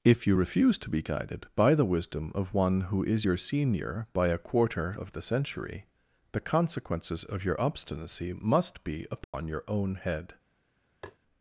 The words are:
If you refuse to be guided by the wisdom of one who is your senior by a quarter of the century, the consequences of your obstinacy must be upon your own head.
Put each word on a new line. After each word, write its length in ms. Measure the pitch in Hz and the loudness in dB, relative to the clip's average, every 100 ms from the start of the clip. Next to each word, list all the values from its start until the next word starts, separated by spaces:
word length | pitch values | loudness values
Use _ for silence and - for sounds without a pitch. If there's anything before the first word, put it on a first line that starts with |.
If 220 | 120 117 | 8 6
you 100 | 104 | 6
refuse 460 | 95 87 - 262 202 | 4 4 4 4 4
to 100 | - | 0
be 140 | 80 | -2
guided 440 | - 73 57 - - - | 0 -4 -4 -8 -6 4
by 180 | 113 | 4
the 100 | 151 | 6
wisdom 460 | 107 85 87 76 78 | 4 2 0 -6 -4
of 220 | - 92 | -4 -2
one 280 | 101 92 92 | 2 2 2
who 200 | 92 95 | 0 0
is 240 | - 110 | 0 0
your 140 | 104 90 | 2 0
senior 680 | - 143 143 98 60 92 110 | -2 0 0 0 -2 -6 -4
by 160 | 92 87 | 0 2
a 100 | 87 | 0
quarter 600 | - 120 113 - 82 101 | 0 2 2 0 -4 -6
of 160 | - | -10
the 80 | - | -8
century, 640 | - 123 143 - - - - _ _ _ _ | -2 -2 -2 -6 -8 -10 -16 _ _ _ _
the 100 | 104 | -8
consequences 800 | - 160 170 - - 85 - 82 | 0 0 0 -2 -4 -4 -4 -6
of 220 | - 98 | -4 -4
your 160 | 95 78 | -2 0
obstinacy 720 | 139 - - 76 80 - 90 | -2 -4 -8 -8 -6 -6 -6
must 500 | 92 107 151 175 - | -4 0 0 0 -8
be 220 | - 78 - | -8 -8 -8
upon 360 | - - 67 80 | -12 -8 -8 -6
your 160 | 78 - | -6 -4
own 300 | 104 98 92 | -4 -2 -4
head. 360 | 92 78 - - _ _ _ _ _ _ - _ _ _ | -4 -4 -8 -20 _ _ _ _ _ _ -20 _ _ _